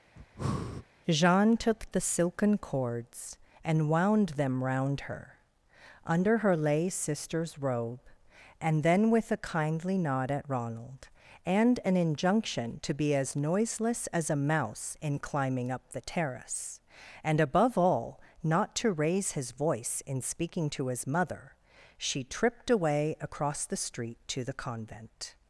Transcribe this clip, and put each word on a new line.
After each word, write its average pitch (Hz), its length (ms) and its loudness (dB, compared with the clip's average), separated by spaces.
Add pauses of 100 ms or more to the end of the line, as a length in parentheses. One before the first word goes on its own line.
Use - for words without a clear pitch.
(1080)
Jeanne 180 460 6
took - 360 -2
the 190 100 0
silken 196 560 2
cords 120 800 -6 (260)
and 156 260 2
wound 190 400 4
them 135 340 0
round 135 380 0
her, - 360 -12 (640)
under 185 360 2
her 196 180 4
lay 151 320 2
sister's 160 680 -4
robe, 123 420 -2 (600)
and 156 220 2
then, 190 260 6
with 226 200 2
a 214 60 2
kindly 160 640 -2
nod 135 340 0
at 143 160 -4
Ronald, 120 600 -6 (360)
and 226 420 4
an 185 120 4
injunction 165 840 2
to 165 100 -4
be 147 220 2
as 135 200 0
noiseless 208 760 0
as 170 160 0
a 165 60 2
mouse 143 640 -2
in 143 160 -2
climbing 131 540 -2
up 123 180 -8
the - 120 -8
terrace, - 800 -6 (440)
and 156 180 2
above 185 380 4
all 135 420 2 (220)
not 160 320 0
to 226 160 2
raise 170 400 0
his 123 220 -6
voice 139 520 -2
in 131 160 -4
speaking 170 480 -4
to 131 200 -4
his 127 180 -4
mother, 139 480 -4 (420)
she - 260 -6
tripped - 460 -2
away 156 520 2
across 147 440 -4
the 196 120 -6
street - 500 -8
to - 160 -6
the 123 100 -6
convent. 113 800 -12 (160)